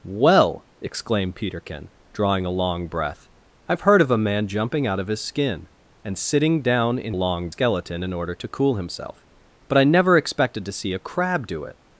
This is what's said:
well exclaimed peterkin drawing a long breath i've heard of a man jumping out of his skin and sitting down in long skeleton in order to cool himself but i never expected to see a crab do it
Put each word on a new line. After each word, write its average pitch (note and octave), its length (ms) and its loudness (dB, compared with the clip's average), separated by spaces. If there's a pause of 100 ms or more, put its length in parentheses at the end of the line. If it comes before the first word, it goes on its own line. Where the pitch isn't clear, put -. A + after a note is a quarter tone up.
well A2+ 600 4 (160)
exclaimed G2 540 -4
peterkin E2+ 540 -10 (220)
drawing G2 340 0
a F2+ 40 -2
long F2+ 380 -2
breath D#2+ 420 -6 (400)
i've - 120 0
heard G3+ 200 6
of C3+ 80 4
a A#2+ 80 4
man G#2 300 0
jumping A2+ 400 -2
out G2 120 -2
of F#2+ 80 -4
his G#2+ 160 -4
skin G2+ 460 -4 (340)
and G2 140 -6
sitting D#3 440 2
down B2 360 2
in A2+ 160 -6
long F2+ 380 -2
skeleton F2 540 -2
in F#2 100 -4
order F2 220 -4
to - 120 -12
cool C#3 280 0
himself - 500 -8 (420)
but C3+ 100 2
i C3+ 60 6
never F3 340 6
expected B2+ 480 0
to G2 80 -6
see F#2+ 200 -4
a F#2+ 60 -4
crab F3+ 480 -4
do D#2 180 -6
it - 140 -16 (200)